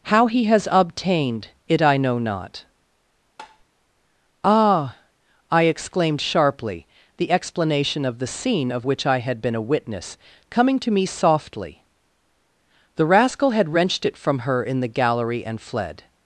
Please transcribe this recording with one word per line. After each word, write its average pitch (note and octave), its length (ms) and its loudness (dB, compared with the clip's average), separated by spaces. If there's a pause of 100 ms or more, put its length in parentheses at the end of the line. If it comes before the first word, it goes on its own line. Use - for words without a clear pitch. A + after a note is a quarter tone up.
How A3 240 4
he A#3 180 0
has G#3+ 260 2
obtained E3 760 0 (180)
it D#3+ 120 2
I C#3+ 180 4
know B2+ 200 0
not." G2+ 480 -6 (1800)
"Ah!" G3+ 540 2 (540)
I E3 140 4
exclaimed D#3+ 580 0
sharply, C3 640 -2 (300)
the D#3+ 140 -2
explanation D#3 720 0
of B2 140 -4
the B2+ 100 -6
scene D#3 440 -2
of B2 160 -6
which C3+ 200 -2
I C3 140 2
had A#2+ 220 -4
been A#2 160 -2
a A2 100 -4
witness A2+ 500 -6 (320)
coming C4 300 0
to B3 120 -4
me G3 140 2
softly. C#3+ 760 -2 (1120)
The D#3+ 120 0
rascal A#3+ 440 4
had G3 220 0
wrenched F3 320 0
it - 120 -2
from C3+ 300 -2
her B2+ 160 0
in C3 160 -4
the B2+ 100 -2
gallery A#2+ 560 0
and A2 160 -8
fled. F#2 440 -8 (200)